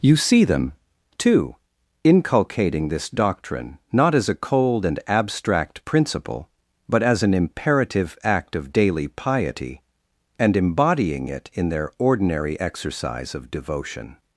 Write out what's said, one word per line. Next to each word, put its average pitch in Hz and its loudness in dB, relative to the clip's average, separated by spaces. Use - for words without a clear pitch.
You 143 8
see 233 4
them, 69 0
too, 139 2
inculcating 104 2
this 76 -6
doctrine 76 -4
not 151 2
as 113 2
a 104 -2
cold 127 0
and 82 -2
abstract 101 -2
principle, - -2
but 113 2
as 117 2
an 98 2
imperative 98 -2
act 98 -2
of 69 -8
daily 90 2
piety, 71 -6
and 104 2
embodying 92 0
it 67 -10
in 87 -2
their 76 -4
ordinary 85 0
exercise 67 -8
of 64 -12
devotion. 67 -10